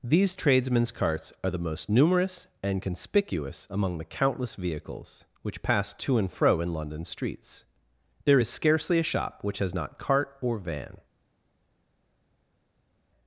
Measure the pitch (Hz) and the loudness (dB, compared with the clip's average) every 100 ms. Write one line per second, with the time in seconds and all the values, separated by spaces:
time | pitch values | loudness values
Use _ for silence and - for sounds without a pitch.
0 | 120 165 196 - 147 131 127 120 117 - | 2 2 2 2 4 4 4 2 2 0
1 | 87 80 - - 92 85 85 78 - 110 | 0 0 -6 -4 -2 0 -2 -4 2 4
2 | 160 180 185 - - _ 101 95 - 87 | 6 4 0 -6 -14 _ -4 -2 -2 -6
3 | - 202 - 87 67 - - 98 95 85 | 0 0 2 -4 -4 -8 -6 -2 0 -2
4 | 80 - 135 127 123 - 90 76 - 58 | -8 0 0 0 -6 -4 -4 -4 -6 -12
5 | - - _ _ 107 - - 110 98 - | -12 -18 _ _ -8 -6 -2 0 -2 -6
6 | - 120 98 - 143 85 85 82 76 76 | 0 2 0 2 2 2 0 -4 -4 -6
7 | 85 - 113 64 - - _ _ _ _ | -8 -6 -8 -8 -12 -12 _ _ _ _
8 | _ _ - 139 117 - 156 156 - 170 | _ _ 4 4 4 0 2 2 2 0
9 | 160 104 62 - 104 - 95 87 76 - | 2 -2 -4 -4 -6 -2 -2 0 -4 -8
10 | - 135 143 - 123 113 87 76 55 52 | 0 0 0 -4 -4 -2 -4 -6 -8 -14
11 | _ _ _ _ _ _ _ _ _ _ | _ _ _ _ _ _ _ _ _ _
12 | _ _ _ _ _ _ _ _ _ _ | _ _ _ _ _ _ _ _ _ _
13 | _ _ | _ _